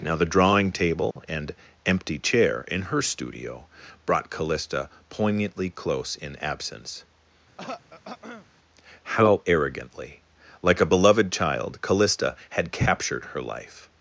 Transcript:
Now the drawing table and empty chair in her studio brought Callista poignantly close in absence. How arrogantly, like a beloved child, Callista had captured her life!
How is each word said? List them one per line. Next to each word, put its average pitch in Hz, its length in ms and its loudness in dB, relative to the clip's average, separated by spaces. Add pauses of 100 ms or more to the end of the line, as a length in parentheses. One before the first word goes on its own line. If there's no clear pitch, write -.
Now 80 120 0
the 80 100 2
drawing 95 460 4
table 85 580 -2
and 76 240 -6 (320)
empty 92 320 0
chair 71 520 2
in 95 140 -4
her 139 200 -4
studio 60 640 -8 (400)
brought 82 240 -2
Callista 76 580 -4 (200)
poignantly 104 600 -2
close 69 460 -4
in 71 220 -12
absence. - 680 -8 (2000)
How 107 420 4
arrogantly, 67 760 -2 (400)
like 90 160 4
a 98 60 6
beloved 98 460 6
child, 71 500 -4
Callista 95 540 0 (140)
had 85 240 -2
captured - 540 0
her 67 160 -8
life! 57 480 -12 (100)